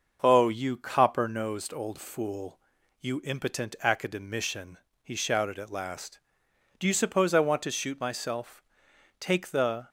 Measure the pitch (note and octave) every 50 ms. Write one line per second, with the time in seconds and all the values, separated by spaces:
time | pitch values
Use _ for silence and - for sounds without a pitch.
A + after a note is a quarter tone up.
0 | _ _ _ _ - B2+ B2+ B2 A#2+ A#2 A2 A#2 C3 C3 B2 - - - - C#3
1 | C3 B2 - C3 A#2 A2+ A2 A2+ A2 A2 G#2+ G#2 - - - C3+ A2 A2 G#2 -
2 | - - - - A2+ G#2 G2 G2 F#2+ F#2 - _ _ _ _ _ _ _ _ _
3 | - B2+ B2+ D3 - C#3 C3 C3 - B2+ - - A#2+ A2 - - - A#2+ G#2+ -
4 | - G#2 G#2+ G2+ G2 G2 A2 A2+ G#2+ - - G#2+ F2+ F2+ F2 - _ _ _ _
5 | _ - A#2+ A2 - - A#2+ G#2+ G#2+ G2+ F#2+ G2 G#2 A2 G2+ G2 F#2+ F#2 F2+ F2
6 | - - - _ _ _ _ _ _ _ _ _ _ _ _ _ - F#3+ F#3+ -
7 | A3+ G#3+ - F#3+ F#3 F3 E3+ D#3+ D3+ D3 D3+ D3 - D3 - - - C3+ C3+ C3+
8 | B2+ B2 A#2+ - - B2+ A#2 A#2 A#2+ - - - _ _ _ _ _ _ _ _
9 | _ _ _ _ - - F#3 F3+ - - - C#3 B2+ A#2 A2+ A#2 B2+ -